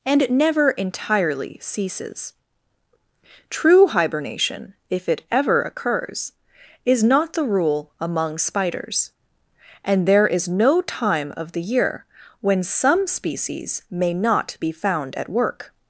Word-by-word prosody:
And 285 +2 +4
it 260 -3 +1
never 300 +1 +4
entirely 185 - -2
ceases. 195 -3 -6 1.2
True 360 +5 +7
hibernation, 165 - -2 0.2
if 185 0 -4
it 165 - -1
ever 265 +4 +3
occurs, - - -4 0.5
is 250 -2 +3
not 280 +8 +3
the 325 - -1
rule 155 - 0
among 160 -1 -3
spiders, 185 0 -1 0.7
and 190 -2 +1
there 205 +2 +6
is 180 -1 -1
no 235 - +3
time 195 - -2
of 165 0 -8
the 170 - -4
year 235 +9 -1 0.3
when 195 -2 +1
some 285 - +2
species 365 - -4
may 175 -1 -1
not 215 +5 0
be 160 - -2
found 160 -5 -3
at - - -6
work. 245 +4 -3
195 Hz, 130 wpm, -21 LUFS, 170-265 Hz, 1.2 s, True